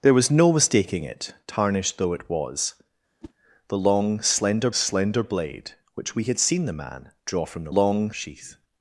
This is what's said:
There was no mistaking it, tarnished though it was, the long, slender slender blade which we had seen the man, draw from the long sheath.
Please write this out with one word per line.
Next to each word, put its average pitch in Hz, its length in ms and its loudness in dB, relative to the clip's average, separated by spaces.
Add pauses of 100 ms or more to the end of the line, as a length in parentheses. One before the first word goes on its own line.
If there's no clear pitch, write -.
There 139 140 6
was 127 160 4
no 165 200 6
mistaking 104 520 2
it, - 320 -12 (100)
tarnished 98 540 -2
though 90 140 0
it - 140 -8
was, 71 460 -6 (960)
the 98 100 -4
long, 101 440 2
slender 107 500 0
slender 104 500 0
blade 85 500 -6 (220)
which - 200 -10
we 117 100 -2
had 120 160 -2
seen 175 260 0
the 95 80 -6
man, 65 380 -12 (120)
draw 85 220 -2
from 82 180 -10
the 78 80 -10
long 101 440 2
sheath. - 440 -14 (240)